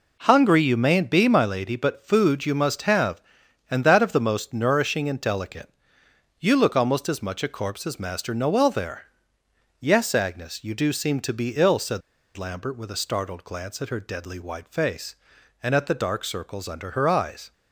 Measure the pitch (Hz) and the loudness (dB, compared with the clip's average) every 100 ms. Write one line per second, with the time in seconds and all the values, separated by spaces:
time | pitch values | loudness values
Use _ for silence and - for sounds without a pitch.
0 | _ _ - 269 247 160 147 117 131 180 | _ _ 4 6 8 6 4 2 4 2
1 | 143 160 240 202 107 95 95 120 143 - | 2 2 4 4 2 -2 -4 -2 -2 -4
2 | - 214 165 139 147 143 143 - - 208 | 0 4 4 2 -2 0 0 0 0 2
3 | 110 85 _ _ _ _ _ 131 143 190 | 2 -2 _ _ _ _ _ 2 6 6
4 | 220 147 113 107 - 113 117 143 143 160 | 4 2 2 0 -4 -2 2 2 0 -2
5 | 143 135 117 101 92 - - _ _ _ | -4 -2 -2 -2 -6 -12 -16 _ _ _
6 | _ _ _ _ 180 277 208 135 120 139 | _ _ _ _ 2 4 4 4 2 0
7 | - 151 98 92 147 - 101 104 170 - | -2 -4 -4 -4 -6 -4 -6 -4 -10 -8
8 | 92 90 - 117 139 214 277 180 85 - | -6 -6 -4 0 2 4 2 2 -6 -10
9 | - _ _ _ _ _ _ _ 127 214 | -18 _ _ _ _ _ _ _ 2 2
10 | 226 120 95 87 82 - 107 107 151 139 | 2 0 -2 -6 -14 -10 -8 -2 -2 0
11 | 151 139 - 113 120 120 185 139 - 101 | -2 -2 -2 -4 -4 2 2 2 -2 -6
12 | _ _ _ 98 92 90 123 123 107 101 | _ _ _ -10 -8 -6 -8 -10 -10 -8
13 | - 104 95 87 - 90 92 - 139 113 | -4 -4 -4 -10 -10 -10 -10 -10 -8 -8
14 | 95 90 87 90 87 82 - - 151 - | -8 -10 -10 -12 -10 -12 -8 -2 -2 -4
15 | - - _ _ _ _ 120 139 143 160 | -14 -16 _ _ _ _ 0 0 0 -2
16 | 92 107 - 92 82 101 90 80 92 131 | -2 -2 -6 -8 -10 -10 -10 -10 -8 -2
17 | 147 175 82 - - _ _ | 0 0 -2 -10 -20 _ _